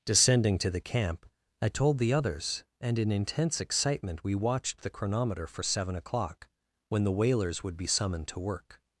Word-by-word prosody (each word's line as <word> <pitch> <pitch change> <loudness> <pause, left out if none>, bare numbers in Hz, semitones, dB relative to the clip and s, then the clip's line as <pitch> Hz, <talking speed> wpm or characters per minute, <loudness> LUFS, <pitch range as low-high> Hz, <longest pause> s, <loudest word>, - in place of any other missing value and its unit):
Descending 110 -1 +7
to 95 +1 0
the 90 -1 -4
camp 95 -8 -3 0.3
I 110 - +2
told 140 +4 +2
the 120 0 +3
others, 150 +2 0 0.2
and 120 -1 -1
in 110 -1 +1
intense 140 +11 0
excitement 100 - 0
we 100 - -2
watched 120 +6 -1
the - - -5
chronometer 105 -4 -3
for 80 - -10
seven 95 -2 0
o'clock, 85 - -5 0.4
when 105 -1 +1
the 100 - +2
whalers 105 -4 +1
would 95 -4 -7
be 90 - -7
summoned 85 -3 +1
to - - -8
work. 95 0 -7
105 Hz, 180 wpm, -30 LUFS, 95-120 Hz, 0.4 s, Descending